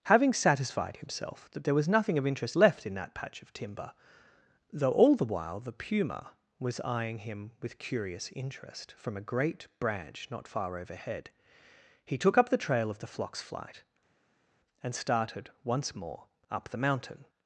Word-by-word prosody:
Having 240 +6 +8
satisfied 140 - +2
himself - - -8
that - - -9
there 145 -2 +3
was 150 +1 +4
nothing 215 -3 +4
of 140 - +1
interest 125 -4 -1
left 210 - +7
in 100 - -5
that 95 - -7
patch - - -9
of - - -23
timber 100 0 -9 0.8
though 135 -3 +2
all 290 +3 +10
the 240 - +1
while 90 -4 -4
the 120 0 -9
puma 205 - -2 0.3
was 125 -1 -3
eyeing 115 -2 -3
him 105 0 -10
with 120 - -9
curious 100 -8 -5
interest 135 0 -10
from 100 - -7
a - - -6
great 125 +10 -2
branch - - -4
not - - -9
far 90 -1 -4
overhead 90 - -9 0.7
he 135 - -3
took 195 +5 +5
up 245 0 +8
the 255 - +6
trail 115 - +1
of 105 0 -7
the - - -8
flock's - - -6
flight, - - -11 1.0
and 125 - -4
started 115 -2 -1
once 125 +3 -1
more - - -10 0.3
up - - -5
the 125 - -8
mountain. 135 0 -1
125 Hz, 170 wpm, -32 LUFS, 110-150 Hz, 1.0 s, all